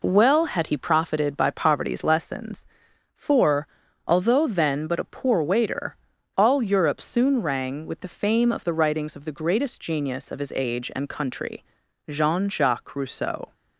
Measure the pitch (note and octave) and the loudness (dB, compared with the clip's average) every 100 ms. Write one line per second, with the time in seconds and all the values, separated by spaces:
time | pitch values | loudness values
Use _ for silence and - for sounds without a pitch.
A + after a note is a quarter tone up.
0 | F#3 F#3+ A#3+ D4+ E4 F3+ D#3+ D3+ - D#3+ | 4 4 6 4 2 -2 -2 -4 2 0
1 | E3 D3+ D3 C#3+ C#3+ - D#3+ C#3+ D3 B2 | 2 -2 -2 0 -2 2 2 2 -2 -2
2 | D3+ D#3+ - - - - - _ _ _ | 2 0 0 -10 -10 -14 -16 _ _ _
3 | _ _ - C#4+ E3 C#3+ D3+ _ _ _ | _ _ 2 4 4 2 -2 _ _ _
4 | - F3 F#3+ C4 D#4 F3 D3+ C#3 D#3 E3+ | 0 2 4 2 2 2 0 0 -2 -4
5 | - - C4 G3 D3+ G#3+ A3+ - - - | -4 -4 0 0 2 0 0 -4 -8 -12
6 | _ _ _ - A3 C#4 G#3 G3 D#3+ - | _ _ _ 2 4 4 2 2 2 0
7 | - A#3+ C4 C4 E3+ C3+ C3 C#3+ D#3 E3 | -2 0 2 2 0 -2 -4 -6 -8 -8
8 | - - G3+ A3+ A#3+ - - D#3+ D3+ D3+ | -10 -4 0 2 2 0 -2 2 2 2
9 | D3+ D3 D3 C#3+ D#3+ G#3 C4+ - - D#3 | -4 -6 -10 -4 0 0 -2 -6 -4 -2
10 | C#3 B2+ - C3+ C#3+ - B2+ A#2+ B2 - | -2 -4 -6 -6 -4 -2 -2 -2 -4 -6
11 | C#3 - C#3 - - - _ _ _ _ | -6 -4 -4 -4 -8 -8 _ _ _ _
12 | - C#3+ D#3 F3 G3+ - C#3 A#2+ - D3 | -10 -2 0 0 -2 0 0 0 -4 -6
13 | C3+ - - - - _ _ | -6 -4 -4 -6 -10 _ _